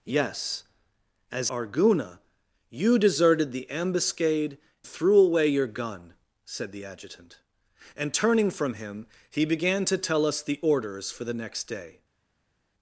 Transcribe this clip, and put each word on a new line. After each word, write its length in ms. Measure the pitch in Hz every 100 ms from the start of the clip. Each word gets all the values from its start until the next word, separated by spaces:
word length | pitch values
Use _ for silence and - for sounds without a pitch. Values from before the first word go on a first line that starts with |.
"Yes, 600 | - 143 120 - - - _ _ _ _ _ _ _
as 200 | 123 127
Arguna, 680 | 123 113 113 214 180 95 87 _ _ _ _ _
you 300 | 120 214 240
deserted 540 | 202 143 165 160 147
the 180 | 127 -
ambuscade 880 | 147 185 175 - - 160 156 151 139 _ _ -
threw 340 | - 170 208
away 280 | 185 165 151
your 200 | 139 127
gun," 460 | 110 117 95 87 - _ _ -
said 260 | - 107
the 140 | 101 98
adjutant; 540 | 92 98 - 85 - _ _ _ _ -
and 200 | - 147
turning 380 | - 220 226 208
from 240 | - 143 107
him 300 | 107 104 - - _
he 140 | -
began 400 | 156 160 180 196
to 140 | 190 190
tell 280 | 185 160 151
us 160 | 147
the 180 | - 147
orders 500 | 160 139 110 98 -
for 140 | - 120
the 80 |
next 320 | 117 110 - -
day. 340 | 107 85 - _ _ _ _ _ _ _ _